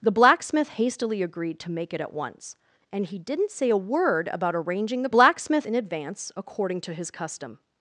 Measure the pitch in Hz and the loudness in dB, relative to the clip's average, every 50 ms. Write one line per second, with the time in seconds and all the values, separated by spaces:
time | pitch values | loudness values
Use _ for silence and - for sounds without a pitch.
0 | - 226 190 220 247 254 320 349 - - - 302 294 - - - 226 254 - - | 2 2 6 8 8 8 8 6 2 0 0 0 0 0 0 0 0 0 0 -2
1 | 240 226 220 202 185 170 160 170 165 165 160 160 - 175 170 165 170 165 180 156 | -4 -4 -2 -2 -2 -4 -4 -6 -6 -6 -6 -6 -6 -6 -4 -4 -4 -6 -6 -8
2 | 151 - - 151 143 120 - - - - - _ _ _ _ _ _ _ - 196 | -8 -6 -6 -6 -8 -8 -8 -14 -18 -20 -20 _ _ _ _ _ _ _ -4 -4
3 | 202 156 202 190 165 - 285 320 415 415 - - 277 240 214 196 185 196 254 320 | -4 -4 -6 -10 -6 -6 -2 -2 -2 -2 0 0 2 2 2 2 2 0 0 2
4 | 370 302 180 160 170 - - 175 180 175 165 170 156 - 180 202 214 220 254 254 | 2 2 2 2 0 -4 -4 -2 -2 0 0 -2 -2 -2 -2 -2 -2 -2 -2 -4
5 | 254 269 202 233 247 285 339 - - - 302 302 247 208 220 247 220 175 170 156 | -2 2 6 8 8 8 6 2 -2 0 0 0 0 0 -2 -2 -2 -4 -6 -6
6 | 147 143 208 - - - - 185 190 - - - 202 180 185 180 - 180 165 165 | -6 -8 -10 -10 -12 -12 -12 -12 -12 -10 -4 -4 -2 -2 -2 -4 -6 -8 -8 -8
7 | 170 - - - 170 156 - - 143 123 107 _ _ _ _ _ | -10 -10 -8 -10 -10 -10 -8 -12 -12 -14 -14 _ _ _ _ _